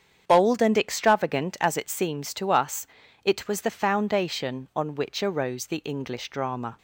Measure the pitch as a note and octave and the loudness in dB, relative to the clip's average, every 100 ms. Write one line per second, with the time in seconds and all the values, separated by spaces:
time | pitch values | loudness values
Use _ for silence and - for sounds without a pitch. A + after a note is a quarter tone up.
0 | _ _ - F3+ G#3 A#3+ A3+ G#3+ - - | _ _ 6 6 6 4 4 4 0 0
1 | A3+ G#3+ D#3+ C#3 E3 - E3+ D#3+ - - | 4 4 2 -2 -4 0 0 0 -6 -4
2 | F3+ D3 C#3 - F#3+ D3+ C#3 - - - | -2 -2 -8 -6 2 2 2 -6 -12 -20
3 | - _ - G3 - G3+ A3 - G3+ G3+ | -20 _ -2 0 -2 -4 -4 0 0 2
4 | G#3 G3+ F3+ - C3 C3 C3 - D3+ C#3+ | 2 0 0 -4 -6 -8 -8 -6 -4 -4
5 | C#3 - G3+ D#3 B2+ B2+ - - - C#3+ | -6 -4 -4 -2 -4 -6 -6 -6 -6 -6
6 | B2+ A#2+ - C#3+ C3 B2+ A#2+ A2+ | -6 -8 -8 -6 -4 -4 -8 -10